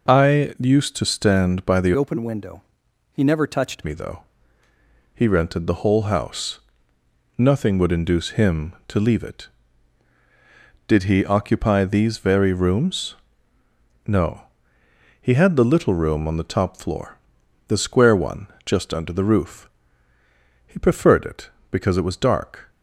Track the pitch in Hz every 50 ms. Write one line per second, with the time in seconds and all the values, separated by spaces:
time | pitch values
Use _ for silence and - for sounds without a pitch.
0 | _ - 127 135 139 143 147 147 143 - - - 127 127 135 143 139 - _ -
1 | 107 - - - - 107 98 95 92 90 90 92 - - 92 92 90 92 90 139
2 | 143 - 165 120 117 117 113 104 95 92 85 87 _ _ _ _ _ _ _ _
3 | _ _ _ - 139 139 156 156 151 - - 139 131 - - - - 78 76 82
4 | - 50 - - _ _ _ _ _ _ _ _ _ _ _ _ _ _ _ _
5 | _ _ _ - 123 110 95 85 82 90 - 92 82 82 85 - - 107 104 110
6 | 104 104 101 80 58 - - - - - - - _ _ _ _ _ _ _ _
7 | _ _ _ _ _ _ _ - 120 135 143 - - 110 98 92 90 85 90 85
8 | 82 85 87 82 - - - - 110 95 82 78 76 85 - - _ - - 104
9 | 104 120 113 90 78 - - - - _ _ _ _ _ _ _ _ _ _ _
10 | _ _ _ _ _ _ _ _ _ _ _ _ - _ _ _ _ - 110 104
11 | 92 98 98 95 - - 101 104 - - 117 101 - 113 101 98 98 95 104 104
12 | 107 113 110 - - 98 95 98 98 95 92 90 90 90 92 110 156 185 - -
13 | - - - _ _ _ _ _ _ _ _ _ _ _ _ _ _ _ _ _
14 | _ - 104 95 85 - - - - _ _ _ _ _ _ _ _ _ _ _
15 | _ _ _ _ _ - - 135 180 196 170 135 117 117 151 170 - - 95 85
16 | 80 78 78 76 78 80 80 82 82 - - 110 92 85 - - - - 78 -
17 | - - - _ _ _ _ _ _ _ _ _ _ _ 110 95 - - - 131
18 | 123 117 110 92 76 - - - 101 - - _ _ - 101 90 - - 80 80
19 | 82 80 85 92 95 104 110 95 - - - - - - _ _ _ _ _ _
20 | _ _ _ _ _ _ _ _ _ _ _ _ _ _ - - - 185 - -
21 | - 175 110 80 - 82 - - - - _ _ _ _ - 98 - 101 90 92
22 | 82 90 92 - - 127 104 69 - - - - - _ _ _